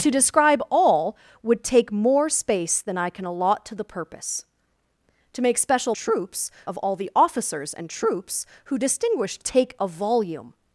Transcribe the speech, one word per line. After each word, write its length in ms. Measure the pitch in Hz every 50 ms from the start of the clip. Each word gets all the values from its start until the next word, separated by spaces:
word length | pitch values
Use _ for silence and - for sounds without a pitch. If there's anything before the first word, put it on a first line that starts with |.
To 80 | - 302
describe 540 | 247 269 262 - - 320 294 302 294 254 - _
all 440 | 254 320 370 285 180 151 160 196 - _ _ - - _ -
would 200 | 226 233 - -
take 280 | - 254 240 233 -
more 360 | 208 208 214 247 269 285 302
space 540 | 311 - - - - 214 185 170 170 - -
than 160 | - 208 185
I 140 | 185 175 180
can 120 | - - 185
allot 440 | 175 175 175 180 185 - - _
to 80 | - 220
the 80 | 175 -
purpose; 640 | - - 185 160 _ - - - - - - - _ _ _ _ _ _ _ _ _ _ _ _ _ _ _ _ _ -
to 100 | - 247
make 160 | 247 233 -
special 340 | - - 269 247 - 240 220
troops 560 | - - - 453 262 - - - - - - _ - -
of 100 | - 175
all 180 | - - 196 196
the 140 | 180 196 - _
officers 580 | 254 - 226 - 254 - - 185 147 139 147 -
and 160 | - 170 160
troops 560 | - - - 226 240 175 - - - - - _ - - _
who 120 | - 285
distinguished 680 | 233 247 269 - - - 466 453 294 202 185 - - _
take 300 | - - 262 254 254 - _
a 80 | 196
volume. 680 | 190 165 156 202 208 240 240 214 175 160 131 117 120 _ _ _ _